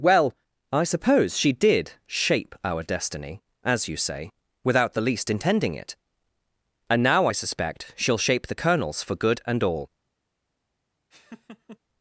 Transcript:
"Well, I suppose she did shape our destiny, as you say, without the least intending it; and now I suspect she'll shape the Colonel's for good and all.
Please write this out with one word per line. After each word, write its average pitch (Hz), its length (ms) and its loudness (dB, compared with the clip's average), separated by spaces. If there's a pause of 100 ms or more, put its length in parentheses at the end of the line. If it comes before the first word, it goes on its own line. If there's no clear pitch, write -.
"Well, 165 320 4 (400)
I 147 100 2
suppose 175 540 2
she 147 140 4
did 127 400 2 (160)
shape - 480 -2 (100)
our 85 160 -2
destiny, 82 640 -8 (200)
as 123 240 -2
you 76 100 -6
say, 76 340 -6 (320)
without 123 300 2
the 113 140 0
least 123 220 -4
intending 117 460 0
it; - 200 -14 (920)
and 120 140 2
now 156 240 4
I 110 80 2
suspect - 640 -6
she'll 117 200 0
shape - 300 0
the - 80 -6
Colonel's 143 480 0
for 98 120 -4
good 113 280 0
and 120 180 0
all. 80 280 -2 (2000)